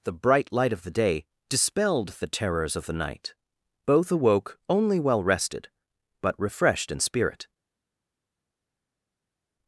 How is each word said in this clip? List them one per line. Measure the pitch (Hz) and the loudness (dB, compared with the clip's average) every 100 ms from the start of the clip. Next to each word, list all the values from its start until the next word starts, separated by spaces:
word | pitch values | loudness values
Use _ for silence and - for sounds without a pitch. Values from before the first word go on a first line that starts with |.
The | - | -8
bright | 82 123 139 - | -2 2 2 2
light | 120 127 | -2 0
of | 104 | -2
the | 90 | -4
day | 82 107 78 - _ _ | 0 0 0 -6 _ _
dispelled | - - - 208 147 95 | -2 0 0 0 0 -2
the | - 90 | -8 -8
terrors | - 101 82 78 | -4 -2 0 -2
of | 85 78 | -4 -6
the | |
night; | 80 76 62 - _ _ _ _ _ | -4 -4 -6 -16 _ _ _ _ _
both | - 147 175 | 2 2 2
awoke | 175 120 101 - - - | 2 4 4 0 -16 -2
only | 190 220 185 | 0 2 0
well | 139 113 | 2 2
rested, | 92 95 - - - _ _ _ _ _ | 2 0 0 -8 -12 _ _ _ _ _
but | 95 - | -4 -2
refreshed | 104 - 170 95 - | -6 2 0 0 -6
in | 73 | -4
spirit. | - 127 101 - - _ _ _ _ _ _ _ _ _ _ _ _ _ _ _ _ _ _ _ _ _ | -4 0 -2 -4 -20 _ _ _ _ _ _ _ _ _ _ _ _ _ _ _ _ _ _ _ _ _